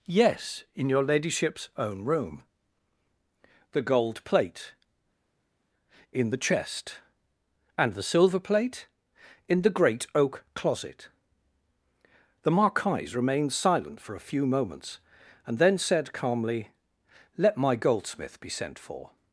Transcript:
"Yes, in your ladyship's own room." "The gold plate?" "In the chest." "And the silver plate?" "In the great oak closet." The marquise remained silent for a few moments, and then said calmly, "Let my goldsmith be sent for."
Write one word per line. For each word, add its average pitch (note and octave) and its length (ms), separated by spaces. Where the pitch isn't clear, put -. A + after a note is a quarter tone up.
"Yes, - 580
in C3+ 160
your C3+ 140
ladyship's D3+ 720
own G#2 260
room." A#2 400
"The D3+ 100
gold A#2 420
plate?" - 500
"In A#2+ 200
the B2+ 80
chest." - 640
"And A#2 180
the G2 80
silver F3+ 360
plate?" G#3+ 480
"In F3+ 160
the G3+ 80
great D3+ 440
oak C#3+ 300
closet." - 540
The D#3 80
marquise F#3 640
remained C3+ 380
silent D#3+ 480
for - 140
a F#2 60
few C#3 260
moments, B2 520
and A#2 120
then F#3 200
said D#3+ 340
calmly, A#2 600
"Let G3+ 200
my C3 180
goldsmith G#2+ 680
be F#2 80
sent D2 300
for." - 340